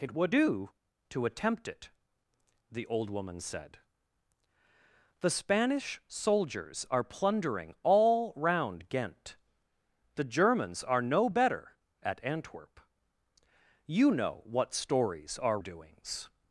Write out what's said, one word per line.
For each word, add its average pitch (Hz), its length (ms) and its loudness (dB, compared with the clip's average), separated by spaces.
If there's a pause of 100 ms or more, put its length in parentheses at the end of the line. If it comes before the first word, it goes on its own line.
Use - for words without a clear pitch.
"It 127 140 -8
would 170 200 2
do 147 400 2 (380)
to 123 160 -2
attempt 214 420 -2
it," - 240 -12 (800)
the 110 160 -8
old 113 240 -2
woman 95 300 -6
said. - 380 -10 (1400)
"The 175 120 2
Spanish 247 760 -2
soldiers 143 800 -2
are 127 140 2
plundering 151 800 -2
all 226 540 4
round 139 520 -2
Ghent; 120 460 -6 (800)
the 147 80 -2
Germans 135 640 2
are 123 160 2
no 160 280 2
better 226 500 0 (260)
at 98 200 -4
Antwerp. 135 580 -8 (1040)
You 240 240 6
know 104 340 0
what 117 300 -2
stories 101 640 0
are 110 200 0
doings." 85 720 -12 (220)